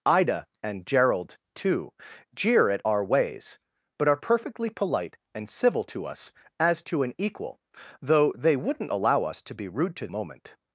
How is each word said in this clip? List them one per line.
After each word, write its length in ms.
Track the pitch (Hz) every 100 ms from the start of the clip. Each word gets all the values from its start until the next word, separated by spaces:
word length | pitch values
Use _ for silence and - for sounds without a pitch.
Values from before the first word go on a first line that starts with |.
Ida 440 | 139 175 151 87 - _
and 240 | 107 98 90
Gerald, 500 | 135 127 98 87 - _
too, 400 | - 196 135 73 _ - - _
jeer 360 | - 214 240 110
at 120 | 98
our 180 | 110 104
ways, 560 | 98 135 104 57 - - _ _ _ _
but 100 | 147
are 80 |
perfectly 540 | 143 - 233 262 226 226
polite 460 | - 196 113 85 - _
and 140 | 107 104
civil 340 | - 247 147
to 240 | 98 - 76
us 240 | 69 - _ _ _
as 260 | 165 170
to 200 | - 156
an 100 | 127 -
equal, 400 | 208 208 71 - _ - - -
though 300 | 131 156 151 -
they 180 | 151
wouldn't 380 | 139 185 302 165
allow 320 | 98 107 131
us 180 | 78 78
to 120 | -
be 120 | 107 98
rude 300 | 101 180 87
to 100 | 104
moment. 460 | 101 90 65 - - _